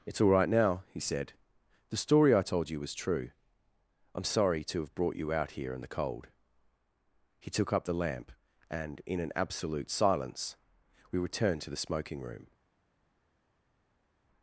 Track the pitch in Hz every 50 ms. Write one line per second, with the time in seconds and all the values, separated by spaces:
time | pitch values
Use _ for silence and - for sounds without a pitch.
0 | _ - - - 113 98 95 95 92 76 110 113 113 98 90 92 - _ _ -
1 | - - - 71 71 - - _ _ _ _ _ _ _ _ _ _ _ - 107
2 | - - 147 151 151 143 117 101 92 - - 87 80 76 80 73 71 71 - -
3 | - 95 87 71 64 65 _ _ _ _ _ _ _ _ _ _ _ _ _ _
4 | _ _ _ - 92 - - 113 104 92 85 80 76 - - 87 78 71 _ -
5 | 90 85 - - 80 76 80 80 73 - - 76 67 64 65 64 64 - - -
6 | 76 67 58 58 - - _ _ _ _ _ _ _ _ _ _ _ _ _ _
7 | _ _ _ _ _ _ _ _ - - - - 101 - 104 92 - 90 85 87
8 | 87 80 67 62 58 - - _ _ _ _ _ _ _ - 82 78 76 71 -
9 | - - 90 87 85 78 - - 95 - - - - 80 78 73 67 - - -
10 | 107 98 92 73 65 60 - - - - - _ _ _ _ _ _ _ _ _
11 | _ _ - 90 90 85 - - 117 98 85 78 76 73 71 - - - 82 78
12 | 76 - 80 69 64 60 57 50 - - _ _ _ _ _ _ _ _ _ _
13 | _ _ _ _ _ _ _ _ _ _ _ _ _ _ _ _ _ _ _ _
14 | _ _ _ _ _ _ _ _